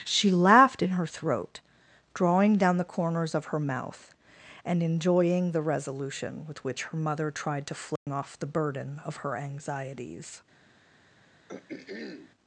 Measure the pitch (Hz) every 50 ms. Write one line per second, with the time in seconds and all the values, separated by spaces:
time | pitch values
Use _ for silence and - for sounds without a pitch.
0 | - - - - - 196 185 175 175 190 214 247 269 262 - - - 185 185 180
1 | 170 156 - - - 160 127 104 87 - _ - _ _ _ _ _ _ _ _
2 | _ _ _ - 185 175 175 185 202 214 214 190 190 180 180 180 175 - - -
3 | 170 165 170 170 165 156 - 156 151 - - 151 151 139 131 123 - - - -
4 | - - _ _ _ _ - - - - - - _ - 180 170 170 165 165 165
5 | 160 180 175 180 175 170 180 180 180 175 165 160 151 160 147 139 139 147 135 135
6 | 139 135 - - 123 - 127 127 151 156 147 - - 131 123 - - - - 160
7 | 156 156 151 151 156 151 143 - - 151 147 143 143 - 151 - - - 156 -
8 | _ 143 139 139 139 - - _ 160 143 147 165 156 147 131 135 123 135 143 151
9 | - 156 156 - - 143 127 107 143 139 139 143 - - 143 139 135 135 139 -
10 | 120 78 82 - 170 - - - _ _ _ _ _ _ _ _ _ _ _ _
11 | _ _ _ _ _ _ _ _ _ _ - - _ _ 302 - - - 190 226
12 | 226 202 160 113 - _ _ _ _